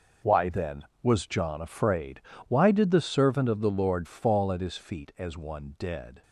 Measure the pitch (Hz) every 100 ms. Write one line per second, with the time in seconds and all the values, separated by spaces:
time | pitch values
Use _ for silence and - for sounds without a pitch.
0 | _ _ 104 98 90 92 78 71 - _
1 | 120 110 - 107 80 76 82 - 113 87
2 | 69 67 - - - 127 196 208 202 175
3 | - - 139 131 127 104 107 98 95 90
4 | 85 - 120 104 98 90 92 - - 82
5 | 71 - 90 80 76 76 71 71 92 80
6 | 60 62 _